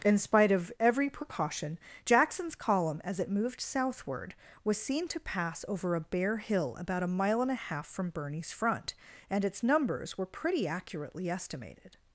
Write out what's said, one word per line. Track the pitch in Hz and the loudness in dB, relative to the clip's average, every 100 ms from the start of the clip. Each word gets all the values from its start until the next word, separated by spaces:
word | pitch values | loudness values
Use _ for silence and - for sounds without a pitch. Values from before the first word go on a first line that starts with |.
In | 208 208 | 6 4
spite | - 214 208 | 6 6 6
of | 190 175 - | 4 0 2
every | 233 247 277 | 2 4 -2
precaution, | - 294 - 156 - 151 165 - - | -4 -10 -2 -2 -2 -6 -8 -12 -12
Jackson's | - 240 302 - 339 | 4 6 6 0 -8
column | - - 196 160 151 | -4 2 2 2 -2
as | - 175 | -6 -4
it | 123 | -2
moved | 196 233 - | 0 0 -4
southward | - 269 262 247 - 131 - - - - | -6 -2 -2 -4 -6 -6 -8 -14 -20 -4
was | 214 208 | 0 0
seen | - 277 349 | 0 -2 -2
to | 339 | -6
pass | - 190 170 160 - | -4 -2 -2 -4 -6
over | 190 180 | -2 0
a | 170 | 0
bare | 160 180 190 220 | 0 0 0 -2
hill | - 202 139 - | 0 2 2 -4
about | 170 180 | -4 -2
a | 180 | 0
mile | 180 196 226 | 2 2 2
and | 254 | 2
a | 254 | -2
half | - 147 | -4 -6
from | - - 180 | -6 -6 -4
Birney's | 165 143 151 160 | -4 -6 -6 -8
front, | - 233 117 - - - - - | -2 0 0 -6 -14 -20 -20 -2
and | 202 | 0
its | 196 - | 0 0
numbers | 233 311 247 143 - - | 4 4 4 -2 -4 -4
were | 185 | -6
pretty | - 320 370 165 | -2 0 2 0
accurately | 175 - - 147 - 180 | -2 -6 -8 -6 -4 -4
estimated. | 180 - 139 95 - - - _ | -4 -6 -10 -10 -14 -20 -20 _